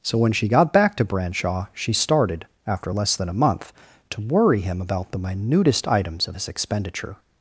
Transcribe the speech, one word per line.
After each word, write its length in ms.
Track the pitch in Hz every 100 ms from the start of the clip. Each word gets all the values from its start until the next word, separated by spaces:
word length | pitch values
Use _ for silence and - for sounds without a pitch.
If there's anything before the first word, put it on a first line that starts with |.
So 140 | - 113
when 140 | 117
she 160 | 110 104
got 260 | 123 165
back 240 | 196 208 -
to 80 |
Branshaw 600 | 107 95 90 92 92 92 98
she 200 | - -
started, 540 | 110 - 156 107 82 - _
after 260 | - 95 -
less 280 | 98 101 -
than 100 | 90
a 140 | 95
month, 320 | 143 87 - - - _ _
to 100 | -
worry 400 | 107 175 226 110
him 200 | 90 90
about 300 | 90 95 92
the 80 | -
minutest 720 | 92 95 107 170 165 113 -
items 400 | 107 90 80 -
of 80 |
his 120 | 87 -
expenditure. 720 | - - 104 92 - - - _ _